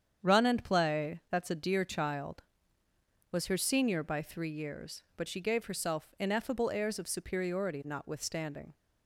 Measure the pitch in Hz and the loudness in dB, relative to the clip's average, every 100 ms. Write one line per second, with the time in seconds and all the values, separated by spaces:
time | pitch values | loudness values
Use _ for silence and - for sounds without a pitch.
0 | _ _ 185 202 247 240 - 180 160 151 | _ _ 6 8 8 2 4 4 4 2
1 | 151 165 _ 180 - 165 180 190 180 - | -2 -6 _ -2 0 -2 2 2 2 0
2 | 151 143 147 - _ _ _ _ _ _ | 0 -2 -6 -10 _ _ _ _ _ _
3 | _ _ _ 175 - 185 - 269 254 170 | _ _ _ -2 0 0 2 4 4 2
4 | 151 151 151 - 160 151 151 143 - - | 0 -4 -4 -6 -4 -4 -6 -8 -10 -14
5 | _ - 170 190 185 226 220 185 175 156 | _ -8 -6 -2 0 0 -2 -4 -2 -2
6 | - _ 196 214 - 233 233 208 214 208 | -4 _ 0 0 0 0 2 2 -2 -2
7 | 175 - - 185 180 180 196 147 147 147 | -4 -6 -2 -2 0 0 -2 -4 -6 -6
8 | - 151 - 165 156 147 160 - _ _ | -6 -6 -4 -4 -4 -8 -14 -20 _ _